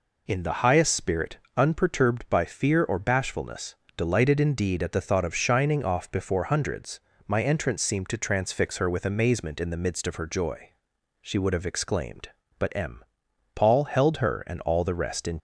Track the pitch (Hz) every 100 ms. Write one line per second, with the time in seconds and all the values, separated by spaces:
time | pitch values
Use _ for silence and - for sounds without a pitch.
0 | _ _ - 95 85 - 120 151 156 -
1 | - 82 80 - _ - 143 165 180 -
2 | 127 120 - 92 87 - 135 160 - 90
3 | 104 131 127 - 62 58 - - _ -
4 | 82 92 127 143 147 135 98 90 85 98
5 | - 95 85 - - 123 143 151 92 90
6 | - 95 - 95 87 151 95 53 - -
7 | _ _ - 104 113 156 - - - 98
8 | 92 110 - 98 92 - 92 - 90 87
9 | - 101 117 117 80 76 85 82 90 85
10 | 90 - 80 95 82 58 - _ _ _
11 | _ _ - 104 95 87 90 - - 95
12 | 62 - - _ _ _ - - 78 57
13 | _ _ _ _ _ - 107 127 147 131
14 | 147 156 104 53 - 87 - 85 87 85
15 | 65 - 90 82